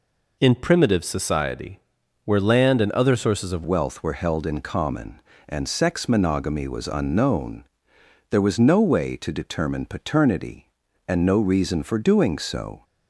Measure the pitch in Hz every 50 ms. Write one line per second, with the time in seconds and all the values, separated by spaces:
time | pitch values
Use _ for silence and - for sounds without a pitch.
0 | _ _ _ _ _ _ _ _ 139 131 120 - - - 175 180 160 107 98 87
1 | - - - 98 - - 90 78 76 67 64 64 - - 98 _ _ _ _ _
2 | _ _ _ _ _ - 104 101 98 107 117 123 131 131 135 120 104 104 - 120
3 | 127 135 127 113 - 120 104 - - 90 92 85 80 78 92 87 73 67 - -
4 | - 82 69 - 95 85 80 80 78 82 73 73 - - - 95 78 71 64 57
5 | 55 52 - - _ _ - - _ - - 73 69 - - - 165 175 - -
6 | - - 120 107 92 82 73 71 69 76 76 76 69 67 62 58 - - - 73
7 | 71 69 78 101 127 139 113 76 65 57 57 55 - _ _ _ _ _ _ _
8 | _ _ _ _ _ _ - 104 98 104 92 113 117 131 175 208 226 180 123 87
9 | 69 65 64 - - - 78 85 - _ - - 82 71 69 67 65 - - 85
10 | _ - - 151 151 127 92 71 - 60 55 - _ _ _ _ _ _ _ _
11 | _ - 92 87 85 92 95 110 107 92 95 95 90 82 92 80 71 - 113 110
12 | 110 190 208 214 160 101 76 69 - - - 62 52 52 52 53 _ _ _ _
13 | _